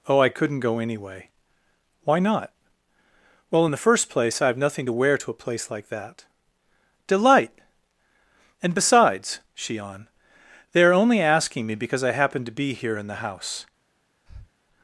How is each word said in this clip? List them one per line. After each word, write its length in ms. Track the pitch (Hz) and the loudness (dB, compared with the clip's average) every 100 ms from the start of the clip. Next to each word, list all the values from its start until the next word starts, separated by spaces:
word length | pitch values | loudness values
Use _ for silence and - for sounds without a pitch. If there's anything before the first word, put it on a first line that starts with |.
| - | 2
"Oh, 120 | 139 | 4
I 100 | 127 | 4
couldn't 320 | - 151 139 | 2 -4 -2
go 180 | 120 113 | -2 -2
anyway." 500 | 113 110 98 95 - _ _ _ _ _ _ _ | -4 -8 -12 -16 -20 _ _ _ _ _ _ _
"Why 120 | - 160 | 0 2
not?" 340 | 196 202 98 _ _ _ _ _ _ _ _ _ _ | 2 0 -4 _ _ _ _ _ _ _ _ _ _
"Well, 160 | 165 | 2
in 80 | 165 | 2
the 120 | 139 | 2
first 240 | 220 233 - | 2 2 0
place, 320 | 143 117 - | 0 0 2
I 60 | 135 | 0
have 100 | 120 | 0
nothing 300 | 143 - | -2 -2
to 80 | 127 | -4
wear 240 | 117 139 | 0 2
to 160 | 139 - | 0 -2
a 100 | 113 | -10
place 300 | - 117 - | -8 -8 -8
like 180 | 107 - | -12 -10
that." 360 | 107 104 - _ _ _ _ _ _ _ _ - | -12 -12 -18 _ _ _ _ _ _ _ _ -2
"Delight!" 540 | 190 247 262 113 _ _ _ _ _ _ _ _ _ _ _ | 2 6 4 2 _ _ _ _ _ _ _ _ _ _ _
"And 140 | 180 | -4
besides," 640 | 175 - 240 185 98 - - _ | 0 4 4 4 0 -10 -14 _
she 240 | - - 110 | -16 -10 -10
on, 300 | 101 98 110 _ _ _ _ - _ | -10 -16 -20 _ _ _ _ -20 _
"they 100 | 175 | 4
are 100 | 175 | 6
only 280 | 180 226 226 | 6 4 2
asking 460 | 156 156 - 139 110 | 4 2 0 -6 -6
me 80 | |
because 280 | 107 120 135 | -6 -4 -2
I 80 | 127 | -2
happen 340 | 120 139 139 | 0 -2 -2
to 160 | 120 110 | -8 -6
be 120 | 143 | -6
here 240 | 120 117 107 | -4 -6 -6
in 100 | 104 | -8
the 160 | 98 | -10
house." 440 | 110 92 - - - _ _ _ _ _ _ - - _ _ _ | -10 -10 -12 -12 -16 _ _ _ _ _ _ -20 -20 _ _ _